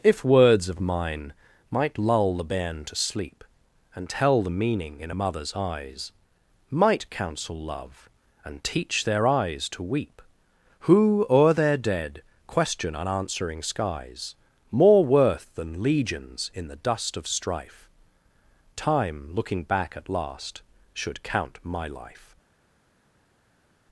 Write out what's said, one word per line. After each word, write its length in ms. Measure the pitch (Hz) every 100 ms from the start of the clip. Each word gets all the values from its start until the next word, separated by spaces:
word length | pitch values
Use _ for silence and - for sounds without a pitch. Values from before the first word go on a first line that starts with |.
If 220 | 220 208
words 420 | 131 131 123 110 87
of 120 | 87
mine 520 | 90 87 82 76 71 - _ _ _
might 300 | 117 147 -
lull 380 | 107 117 98 90
the 60 |
bairn 420 | 80 95 87 78
to 100 | 76
sleep, 480 | - - 110 87 _ - _ _ _ _
And 160 | - 92
tell 360 | - 139 131
the 60 | 90
meaning 500 | 87 117 107 78 73
in 100 | 80
a 40 |
mother's 440 | 87 98 82 76 98
eyes; 560 | 95 78 69 65 - _ _ _ _ _ _
Might 380 | 143 214 202 -
counsel 560 | - 90 76 - 82
love, 460 | 78 71 64 67 - _ _ _
and 200 | 78 73
teach 400 | - - - -
their 240 | - 104 117
eyes 420 | 139 92 71 -
to 140 | -
weep 360 | 90 143 - - - _ _ _ _ _
Who, 480 | - 196 214 208 208
o'er 240 | 127 156
their 240 | 160 151 143
dead, 460 | 113 92 76 69 _ _ -
question 480 | - 156 - 85 78
unanswering 680 | 92 95 95 - 87 80
skies, 720 | - - 104 78 64 67 - - _ _ _
More 340 | 113 190 208 143
worth 480 | 143 123 80 -
than 300 | - 82 82
legions 680 | 120 156 107 78 65 62 - 92
in 100 | 82
the 120 | 69
dust 380 | 123 113 - -
of 120 | -
strife, 600 | - - 82 - - - _ _ _ _ _ _ _ _ -
Time, 520 | - 151 95 76 73
looking 320 | 92 - 95
back 320 | 80 98 90 -
at 140 | -
last, 540 | 92 73 69 - - _ _ _
should 300 | - - 73
count 380 | - 110 71 -
my 240 | 87 87 78
life. 460 | 65 60 - - _ _ _ _ _ _ _ _ _ _ _ _ _ _ _ _